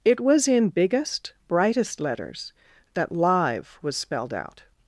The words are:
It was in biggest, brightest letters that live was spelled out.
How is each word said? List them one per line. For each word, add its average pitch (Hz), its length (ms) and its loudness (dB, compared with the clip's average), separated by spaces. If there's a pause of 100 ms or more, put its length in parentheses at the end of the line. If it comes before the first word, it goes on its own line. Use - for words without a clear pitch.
It 240 160 4
was 269 280 4
in 240 220 4
biggest, 190 640 -2 (140)
brightest 208 540 0
letters 117 520 -8 (420)
that - 160 -4
live 170 680 0
was 143 160 -6
spelled 123 360 -6
out. - 300 -10 (240)